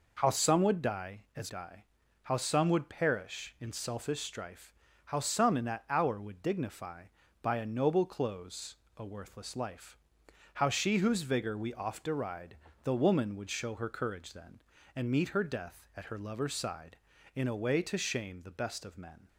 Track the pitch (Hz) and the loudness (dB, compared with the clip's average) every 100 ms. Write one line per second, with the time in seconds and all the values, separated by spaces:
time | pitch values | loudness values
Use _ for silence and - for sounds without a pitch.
0 | _ - 135 - - 165 196 190 131 98 | _ 2 2 4 4 6 6 4 0 -2
1 | 92 101 _ - 110 95 87 92 _ _ | -6 -10 _ -10 -8 -8 -10 -14 _ _
2 | _ _ - 131 - 151 165 170 143 - | _ _ -2 0 4 4 6 4 0 2
3 | 165 113 92 - - _ 117 - - 117 | 2 2 -2 -12 -12 _ -8 -6 -6 -4
4 | - 147 - - 87 98 - _ _ _ | -4 -4 -6 -8 -10 -12 -20 _ _ _
5 | - 147 - - 233 143 117 113 - 143 | -4 -2 0 4 6 4 0 -4 0 2
6 | 165 104 104 92 160 196 117 - 92 85 | 2 0 -6 -4 -2 0 -2 -6 -12 -12
7 | 95 _ _ _ 117 117 110 117 143 175 | -18 _ _ _ 0 0 0 2 4 4
8 | 180 - 123 95 92 - - - _ - | 2 0 -2 -2 -10 -12 -12 -16 _ -12
9 | 107 104 92 - - 123 113 87 - - | -10 -10 -12 -12 -10 -6 -6 -6 -20 -20
10 | _ _ - - - - 143 - 196 214 | _ _ -20 -20 -18 0 2 4 4 6
11 | 208 214 139 127 110 107 117 117 101 - | 6 4 2 2 2 -2 -4 -2 -4 -4
12 | 156 151 101 87 87 - - - - 127 | -4 -2 -2 -6 -12 -18 -20 -6 -2 4
13 | 165 175 107 101 101 - 120 107 113 - | 6 6 2 -4 -6 -6 -4 -4 -6 -2
14 | 120 95 85 - 80 - _ _ - - | -4 -4 -12 -16 -16 -20 _ _ -14 -6
15 | 120 135 170 196 170 120 87 - - - | 0 2 2 0 -2 -4 -8 -16 -18 -16
16 | - 107 104 110 143 - 110 82 80 - | -10 -8 -8 -4 -4 -2 -6 -6 -14 -20
17 | _ _ - - 127 110 117 156 175 190 | _ _ -12 -2 -2 0 2 2 2 -2
18 | - 123 101 90 92 85 - - 101 95 | -2 -2 -4 -10 -12 -6 -6 -6 -12 -12
19 | 85 80 - | -14 -16 -20